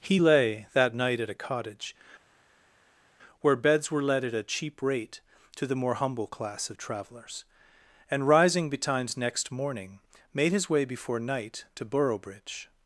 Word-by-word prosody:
He 195 -1 +3
lay, 130 - +5
that 125 -3 +4
night, 125 -1 0
at 110 -2 -4
a - - -9
cottage, 110 -4 -7 1.4
where 145 -2 +5
beds 150 +4 +3
were 150 -3 -1
let 135 -2 +1
at 120 -2 -4
a 110 - -2
cheap 150 +3 -5
rate 135 -4 -3 0.3
to 140 - -4
the 135 - -1
more 125 -2 -1
humble 130 -6 -3
class 105 -2 -6
of - - -15
travellers; 115 +2 -10 0.6
and, 140 0 -1
rising 165 +1 +6
betimes 130 -4 -1
next 120 0 -2
morning, 125 -8 -7 0.3
made 150 +5 +2
his 190 -4 0
way 145 -3 +3
before 125 -2 -5
night 120 -2 -6
to - - -9
Boroughbridge. 105 -7 -3
130 Hz, 160 wpm, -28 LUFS, 115-145 Hz, 1.4 s, rising